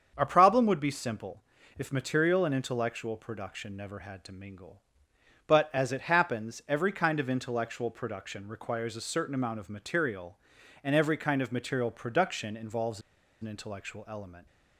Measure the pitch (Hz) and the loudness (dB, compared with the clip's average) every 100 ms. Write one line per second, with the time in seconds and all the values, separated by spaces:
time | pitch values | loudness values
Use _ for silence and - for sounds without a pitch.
0 | _ - 147 175 190 240 220 165 143 - | _ -2 4 10 10 8 4 4 0 -2
1 | 123 104 98 - _ _ - - 135 131 | -6 -6 -8 -12 _ _ -20 -12 -4 -4
2 | - 151 165 185 170 135 127 120 117 - | 0 2 4 4 2 0 -2 -2 -2 -2
3 | 113 110 - 104 95 - 107 98 101 101 | -8 -8 -8 -10 -10 -10 -12 -10 -10 -12
4 | 107 95 - 95 98 92 90 - _ _ | -12 -16 -16 -16 -16 -16 -18 -20 _ _
5 | _ _ _ _ - 156 147 131 131 131 | _ _ _ _ 6 6 6 0 0 -2
6 | - 170 170 113 110 - - 147 190 202 | 4 4 4 -2 -6 -12 -2 0 0 2
7 | 165 156 123 127 - 120 117 - 117 - | 0 2 0 -2 -2 -4 -4 -4 -6 -4
8 | 113 98 - 104 101 110 - 117 117 110 | -8 -8 -10 -12 -12 -10 -6 -4 -4 -6
9 | - 165 143 135 123 110 98 101 - 175 | -4 -4 -2 -2 -2 -4 -10 -12 -4 0
10 | 147 95 87 - _ - - - 139 151 | 0 -2 -12 -16 _ -20 -20 -8 4 4
11 | 151 156 151 139 123 123 - 135 117 - | 4 2 2 0 0 -4 -2 0 0 -2
12 | 120 117 185 - 107 110 113 113 117 104 | 0 2 2 0 -6 -8 -6 -2 -2 -4
13 | - _ _ _ 110 104 107 98 - 104 | -16 _ _ _ -10 -10 -10 -10 -12 -14
14 | 107 107 95 87 - _ _ | -12 -12 -12 -16 -20 _ _